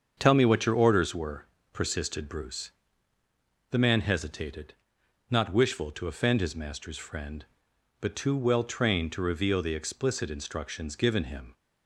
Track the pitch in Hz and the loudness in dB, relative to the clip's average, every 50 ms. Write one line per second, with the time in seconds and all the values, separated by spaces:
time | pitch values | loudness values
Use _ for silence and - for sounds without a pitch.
0 | _ _ _ _ - 135 139 139 127 113 110 107 - 113 113 120 117 117 107 95 | _ _ _ _ 4 6 8 8 8 6 6 4 4 0 2 6 6 6 6 4
1 | 80 - - 85 78 76 73 69 - _ _ _ _ _ _ - 82 - - 87 | 2 0 -2 -6 -6 -6 -8 -10 -14 _ _ _ _ _ _ -4 -4 -2 -2 -4
2 | 80 - - - 80 73 - 78 67 65 - - - - _ _ _ _ _ _ | -6 -4 -6 -8 -8 -6 -8 -8 -8 -8 -10 -12 -12 -14 _ _ _ _ _ _
3 | _ _ _ _ _ _ _ _ _ _ _ _ _ _ - 123 123 120 117 110 | _ _ _ _ _ _ _ _ _ _ _ _ _ _ 0 2 4 4 4 4
4 | 92 101 98 82 78 76 - - 80 73 - 78 76 - - _ _ _ _ _ | 4 2 0 0 0 -8 -8 -8 -8 -8 -8 -12 -14 -14 -18 _ _ _ _ _
5 | _ _ _ _ _ _ 120 117 110 - 82 110 131 123 - - 78 76 76 - | _ _ _ _ _ _ 0 0 0 2 4 2 2 2 2 -6 -8 -8 -6 -6
6 | 90 85 80 - - 120 120 113 92 78 - 82 78 73 73 - - 87 82 - | -8 -8 -4 0 2 2 2 2 0 -2 -4 -8 -10 -8 -10 -10 -12 -12 -12 -14
7 | - - - 78 71 73 76 76 - _ _ _ _ _ _ _ _ _ _ _ | -12 -12 -10 -10 -8 -8 -10 -12 -14 _ _ _ _ _ _ _ _ _ _ _
8 | - 101 - - - 139 139 139 123 120 120 120 117 117 - - 127 113 101 87 | -6 -6 -6 -2 -2 -2 -2 2 2 2 2 2 0 -2 -2 0 2 2 2 2
9 | 80 80 - - 90 87 87 78 98 98 98 92 80 82 78 78 - - - _ | 0 -2 -4 -2 -2 -2 0 0 0 2 2 0 0 -2 -4 -4 -6 -8 -8 _
10 | - 131 123 - - 76 76 73 - - - 80 73 - - - 80 76 73 - | -2 -2 -2 -2 -6 -6 -6 -8 -8 -6 -6 -6 -6 -6 -8 -8 -8 -8 -4 0
11 | 120 120 110 101 78 64 71 67 64 62 _ _ _ _ _ _ _ | 0 2 2 0 -2 -4 -8 -12 -12 -16 _ _ _ _ _ _ _